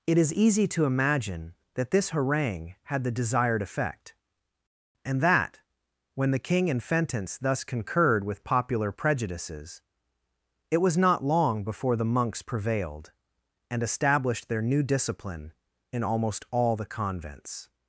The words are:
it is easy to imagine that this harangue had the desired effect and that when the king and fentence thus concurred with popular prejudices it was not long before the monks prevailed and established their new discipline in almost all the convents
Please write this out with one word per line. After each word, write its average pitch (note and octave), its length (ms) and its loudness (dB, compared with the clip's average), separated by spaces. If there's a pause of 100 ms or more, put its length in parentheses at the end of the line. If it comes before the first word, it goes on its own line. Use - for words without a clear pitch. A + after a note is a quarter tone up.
it E3 100 4
is D#3+ 160 4
easy G#3 360 4
to D#3+ 160 2
imagine B2+ 680 0 (220)
that B2+ 160 -2
this F#3+ 180 2
harangue C3 760 -2
had C#3 200 -4
the B2 80 0
desired A#2 500 0
effect - 540 -6 (880)
and C3+ 160 0
that D#3+ 380 2 (560)
when C3+ 160 2
the C3+ 80 0
king F3+ 320 0
and B2 100 0
fentence C#3 560 -2
thus C3+ 260 -2
concurred A#2+ 600 0
with G2+ 200 -6
popular A#2+ 480 0
prejudices F2+ 920 -4 (880)
it E3 100 2
was F3 160 4
not F3+ 260 4
long C#3 400 2
before A#2 320 0
the A2+ 160 0
monks A#2+ 300 0
prevailed G2 720 -4 (580)
and A#2+ 140 -2
established C3 640 0
their A2 140 -2
new C3+ 200 2
discipline G2+ 680 -4 (400)
in A#2+ 100 -2
almost A2 480 -2
all A#2+ 280 2
the G#2+ 100 -6
convents E2 840 -8 (180)